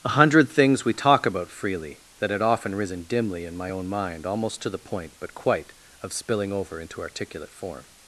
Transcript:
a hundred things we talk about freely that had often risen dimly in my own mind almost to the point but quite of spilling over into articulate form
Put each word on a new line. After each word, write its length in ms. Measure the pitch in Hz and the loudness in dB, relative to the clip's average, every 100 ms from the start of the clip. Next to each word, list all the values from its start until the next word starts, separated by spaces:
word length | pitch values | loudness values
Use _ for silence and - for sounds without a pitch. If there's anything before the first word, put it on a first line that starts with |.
a 60 | - | 2
hundred 400 | 120 151 156 131 | 6 8 8 6
things 340 | - 135 131 | 6 6 6
we 100 | 117 | 2
talk 340 | 107 139 139 117 | 2 4 4 4
about 240 | 92 87 | -2 -6
freely 480 | - 104 92 78 - - - | -6 -4 -4 -8 -14 -20 -6
that 140 | 104 | -2
had 100 | 101 | 0
often 320 | 110 117 104 | 2 2 0
risen 300 | 98 98 90 | -4 -4 -6
dimly 420 | 85 120 110 87 | -4 -2 -2 -4
in 100 | 85 | -8
my 160 | 87 92 | -8 -6
own 200 | 95 92 | -6 -4
mind 360 | 101 95 82 | -4 -4 -6
almost 360 | 87 107 110 - | -4 -4 -4 -6
to 80 | - | -8
the 100 | 95 | -8
point 320 | - 101 80 - | -8 -8 -8 -14
but 160 | - | -14
quite 380 | - 131 92 76 - - - | -4 0 0 -2 -20 -20 -14
of 120 | 95 | -10
spilling 400 | - - 110 98 | -10 -4 -2 -2
over 260 | 101 92 82 | -4 -6 -10
into 220 | 82 - | -12 -10
articulate 500 | 85 - 101 80 76 | -10 -10 -10 -10 -14
form 340 | - 95 69 - - | -12 -12 -12 -16 -20